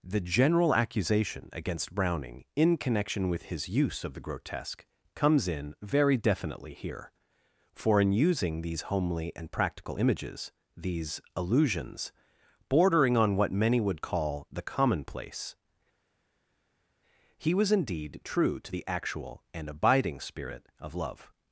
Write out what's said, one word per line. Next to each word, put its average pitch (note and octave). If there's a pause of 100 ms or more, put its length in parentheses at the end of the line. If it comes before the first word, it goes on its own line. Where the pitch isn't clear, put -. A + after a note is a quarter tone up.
The G2
general C3+
accusation G#2+
against E2+
Browning E2 (100)
in E3
connection G#2
with F2
his E2+
use A#2+
of C#2
the D2
grotesque - (260)
comes D3
in D2
very C#3
definitely F2
here; - (600)
for G#2
in G2
using G2
these E2
homely E2+
and E2
practical -
images, G2 (220)
these E2 (160)
allusions, F2+ (560)
bordering D3+
on G#2
what G2
many A2+
would F#2+
call D2+
the -
commonplace, - (1800)
he F3
was G3
indeed E2
true G#2
to -
the F#2
actual D2 (120)
and D#2
abiding G2
spirit B1+ (120)
of D#2
love. D2+ (200)